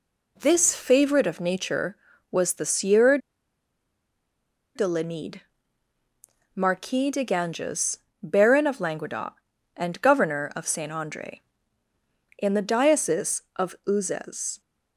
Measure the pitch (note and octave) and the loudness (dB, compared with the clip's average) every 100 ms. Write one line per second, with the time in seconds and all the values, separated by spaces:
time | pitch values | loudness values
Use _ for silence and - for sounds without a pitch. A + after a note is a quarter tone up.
0 | _ _ _ _ C#4 E4+ - - - C4 | _ _ _ _ 2 4 2 -2 4 4
1 | C#4 C#4+ F#3 D#3 F3 F#3 - C#3 F3 - | 6 2 0 -2 -4 -4 -4 -4 -4 -8
2 | _ _ _ F3+ F3 - D3+ - G3 G#3 | _ _ _ -2 -2 -2 -4 -4 2 4
3 | B3 C#4 _ _ _ _ _ _ _ _ | 6 4 _ _ _ _ _ _ _ _
4 | _ _ _ _ _ _ _ - G3 E3 | _ _ _ _ _ _ _ -4 -2 0
5 | E3 E3 - F#3+ _ _ _ _ _ _ | -4 -8 -10 -14 _ _ _ _ _ _
6 | _ _ _ _ _ - F#3+ F3+ - B3+ | _ _ _ _ _ -2 0 0 -4 -2
7 | C#4 C#4 B3 F3+ F3 D#3+ - - - - | -2 -2 -2 -2 -2 -6 -8 -4 -6 -6
8 | _ _ D#3+ G3 G#3+ C#4 D4+ B3+ E3+ D#3 | _ _ -2 4 6 6 2 -2 -6 -6
9 | D3+ A2+ - _ _ _ _ - F3 E3+ | -8 -8 -10 _ _ _ _ -8 -6 0
10 | C4 C#4 F3 D3 C#3+ - - - D3+ D#3+ | 4 4 2 -2 -6 -6 -6 -6 -6 -8
11 | D#3 - - - _ _ _ _ _ _ | -8 -10 -14 -16 _ _ _ _ _ _
12 | _ _ _ - G3+ G3+ G3+ A#3 C#4+ D4+ | _ _ _ -4 -2 -2 0 2 4 2
13 | - E3 - - _ - F3+ - - G3+ | 0 -2 -2 -8 _ -6 -6 -4 -2 -2
14 | F#3+ - - - - - _ _ _ | -2 -6 -8 -10 -10 -10 _ _ _